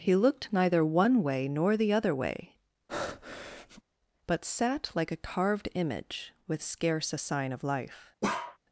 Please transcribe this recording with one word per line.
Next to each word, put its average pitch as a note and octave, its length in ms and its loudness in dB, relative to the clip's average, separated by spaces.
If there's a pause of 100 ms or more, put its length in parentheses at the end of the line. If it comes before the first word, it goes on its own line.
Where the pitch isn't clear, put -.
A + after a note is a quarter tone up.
He F#3 140 4
looked A#3+ 360 2
neither F3+ 320 4
one F#3+ 380 4
way C3+ 260 0
nor D#3+ 300 2
the G#3 160 2
other G#3 220 2
way, - 400 -6 (1700)
but E3+ 200 0
sat B3+ 480 -2
like E3 160 -2
a - 120 -8
carved G3+ 520 -2
image D3 580 -4 (160)
with D#3+ 140 -2
scarce D#3+ 500 -2
a D3+ 60 -6
sign C#3 340 -4
of B2+ 140 -8
life. C#3 420 -6 (640)